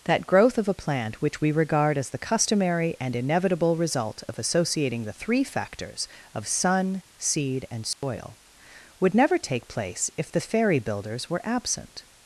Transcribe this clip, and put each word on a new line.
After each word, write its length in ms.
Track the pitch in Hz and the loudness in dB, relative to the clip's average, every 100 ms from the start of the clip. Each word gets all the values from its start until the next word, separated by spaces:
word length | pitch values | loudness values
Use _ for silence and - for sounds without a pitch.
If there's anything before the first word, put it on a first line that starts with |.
That 200 | - 151 | 2 0
growth 320 | - 185 247 240 | 6 6 6 4
of 100 | 208 | -2
a 60 | |
plant 480 | 185 - 139 110 - | -2 -2 -2 -4 -2
which 200 | 147 - | -2 0
we 100 | 151 | 0
regard 440 | 151 156 151 151 143 | 2 2 2 2 0
as 120 | 127 | -2
the 80 | 127 | -8
customary 800 | - 220 - 208 185 170 165 - | -2 0 2 2 2 2 -2 -2
and 160 | 131 | -4
inevitable 640 | 120 127 170 190 175 170 165 | -2 0 2 2 2 2 2
result 460 | 170 139 110 - - | 0 0 -2 -6 -10
of 120 | - | -6
associating 640 | - 170 165 160 135 117 | 0 2 2 0 0 -2
the 100 | 107 | -6
three 300 | - - 247 | -8 -2 0
factors 640 | 269 - 101 - 95 - - - - | 0 -4 -6 -10 -12 -10 -10 -12 -12
of 140 | 113 107 | -10 -4
sun, 560 | - 180 190 190 190 - - | 0 2 2 0 -4 -10 -8
seed, 480 | - 165 139 131 - | -2 -2 -2 -4 -4
and 160 | 117 | -8
soil 540 | 110 - 139 113 - - - - - - - - | -6 -6 -6 -6 -10 -18 -20 -20 -20 -20 -20 0
would 140 | 185 | 2
never 240 | 202 302 349 | 6 4 2
take 300 | - 123 - | 0 -4 -4
place 420 | - 95 - - - | -6 -6 -6 -6 -6
if 140 | 156 | -2
the 100 | 170 | -4
fairy 380 | - 226 220 147 | 0 2 4 2
builders 500 | 110 101 107 120 - | 0 -6 -6 -8 -6
were 120 | 175 | -6
absent. 600 | - 247 - - - - - - | -2 -4 -4 -6 -8 -18 -20 -20